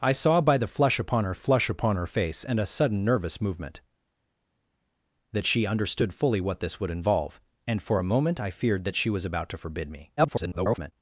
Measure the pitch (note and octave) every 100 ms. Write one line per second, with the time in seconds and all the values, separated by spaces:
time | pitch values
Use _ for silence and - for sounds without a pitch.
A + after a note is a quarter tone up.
0 | B2+ C3+ D#3+ E3+ D3+ C3+ A2+ - C#3 -
1 | - A#2+ G2 F2+ - B2+ - - A2+ F#2+
2 | F2 - E2+ - - A2+ G2+ - C#3+ G#2
3 | G#2 B2 E2+ - G2+ D#2+ D2 - _ _
4 | _ _ _ _ _ _ _ _ _ _
5 | _ _ _ G#2+ - A#2 G2+ G#2+ G#2 -
6 | A2+ - C#3+ G#2 F#2 F#2 E2+ - F#2 E2+
7 | F2+ F#2 D2 - _ _ - A2 - G#2
8 | F2+ A#2+ D#3 E3+ G2+ - A#2+ G2 F#2 -
9 | A2+ G2+ F2+ E2+ D#2+ F#2 - D#2+ D2+ D2
10 | D2+ - D3+ - F2+ F2 F#2 - C#2+ _